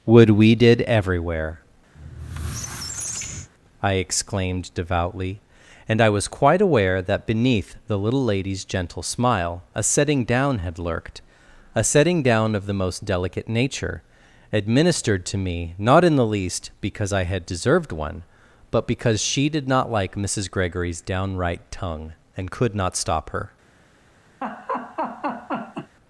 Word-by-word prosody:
"Would 115 -1 +10
we 110 +2 +8
did 120 +1 +7
everywhere!" 85 -8 -1 2.2
I 100 -1 +1
exclaimed 90 -1 -2
devoutly; 95 +2 -4 0.5
and 110 +1 +2
I 110 - +7
was 100 -2 +1
quite 145 +8 +4
aware 95 - +4
that 100 +2 -2
beneath 115 -3 0
the 105 - -1
little 115 +7 0
lady's 95 -2 -2
gentle 95 -4 -6
smile 90 -9 -1
a 110 - -3
setting 145 +2 +3
down 130 +2 +1
had 90 -1 -8
lurked, 85 -1 -7 0.5
a 115 - +1
setting 155 +7 +4
down 110 -3 +3
of 100 -1 -4
the 100 - -4
most 95 +1 -4
delicate 90 -2 -3
nature, 115 -7 -2 0.5
administered 110 - +2
to 95 - -3
me 85 -3 -5
not 130 +12 +7
in 165 -5 +5
the 125 -3 +4
least 100 -4 -4
because 100 -1 -4
I 95 -2 +1
had 90 -1 -5
deserved 100 - 0
one, 80 +1 -8 0.4
but - - 0
because 115 -3 0
she 140 0 +2
did 150 -3 -3
not 130 -2 +2
like 105 -4 -2
Missus 100 -1 -3
Gregory's 85 -2 -4
"downright" 95 -2 -4
tongue, 80 0 -9 0.2
and 95 -1 -9
could 110 +3 -2
not 90 -3 -2
stop - - -2
her. - - -7
100 Hz, 135 wpm, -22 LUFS, 90-120 Hz, 2.2 s, Would